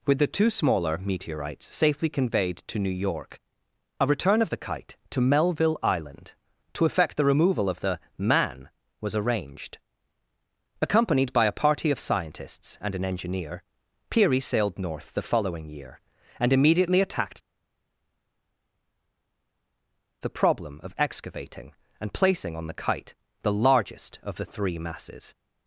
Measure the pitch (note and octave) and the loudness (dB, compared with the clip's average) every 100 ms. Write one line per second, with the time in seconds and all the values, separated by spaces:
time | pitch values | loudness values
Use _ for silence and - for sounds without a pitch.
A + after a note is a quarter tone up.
0 | - C3+ D3 - A3 - D3 G#2 E2 E2 | 2 2 2 2 2 4 2 4 2 0
1 | G2 F#2 - D#2 D2 C#2 - - D#3 C#3+ | -2 -2 -2 -6 -6 -6 -6 2 2 2
2 | D#3+ - B2 A2 F#2 F2 - G#2 G2 F#2 | -2 0 0 2 0 -4 -6 -4 -2 -2
3 | F#2+ D#2+ D2 - _ _ _ _ _ _ | -2 -4 -10 -20 _ _ _ _ _ _
4 | C3+ C#3+ F#3 A3 G#3 A2+ - D2 - - | 0 2 2 2 2 -4 -6 -8 -8 -20
5 | _ - B2+ C#3+ F3 D#3+ D#3+ D#3+ G#2+ F2+ | _ 0 4 4 2 2 0 2 0 0
6 | D2 C#2 - _ _ _ _ - D#3+ - | -4 -14 -20 _ _ _ _ 0 2 2
7 | E3+ - C#3 C#3 F3 C#3 G2 F2 G2 F2+ | 0 2 2 4 4 2 0 0 -2 -2
8 | _ - G2+ D3+ A2+ C2 C2+ _ _ _ | _ -4 2 2 0 -6 -18 _ _ _
9 | G#2 G#2+ A2 A2+ C#2 C#2+ - - _ _ | -2 0 0 -2 -4 -14 -16 -16 _ _
10 | _ _ _ _ _ _ _ _ D3+ G#3+ | _ _ _ _ _ _ _ _ 0 2
11 | A#3 C3+ C3 B2 A2 - D3+ D3 D3+ C#3 | 4 2 2 2 2 2 0 2 -2 -2
12 | - G#2 D#2+ - - - - - G2+ F#2 | 0 -2 -2 -10 -10 -8 -8 -6 -4 -2
13 | F#2+ F#2 F2 F#2 D#2 F2 _ _ _ _ | -2 -4 -4 -4 -6 -10 _ _ _ _
14 | _ A3+ F#3 C3 - A#2 G#2 F#2+ F2+ D#2 | _ 2 4 2 2 2 0 -2 -6 -6
15 | - - - A#2 G2 E2+ D#2 D2 C2 - | -6 -8 0 0 0 -4 -8 -12 -14 -18
16 | _ _ _ - B2 C3 D3 E3 F3 F3+ | _ _ _ -2 2 6 6 4 4 2
17 | F#3+ - G2+ - _ _ _ _ _ _ | 2 -2 -4 -6 _ _ _ _ _ _
18 | _ _ _ _ _ _ _ _ _ _ | _ _ _ _ _ _ _ _ _ _
19 | _ _ _ _ _ _ _ _ _ _ | _ _ _ _ _ _ _ _ _ _
20 | _ _ A#2 - F#3 C3+ D#2+ D2 F#2 - | _ _ -10 2 2 2 -6 -10 -12 -4
21 | D3 - - - C#2 - C2+ _ _ _ | -2 -2 -6 -10 -10 -12 -14 _ _ _
22 | G#2+ - F#3+ F#3 F2+ E2 D#2+ - - D#2 | -8 2 2 2 -2 -6 -8 -4 -4 -4
23 | - - _ _ A2 G#2 B2 C3 G#2 G2+ | -6 -20 _ _ -2 2 4 4 2 -8
24 | - - - F#2+ F#2+ - G2 E2+ E2 D#2+ | -10 -8 -10 -6 -8 -2 -2 -2 -6 -6
25 | - - - - _ _ | -6 -6 -12 -12 _ _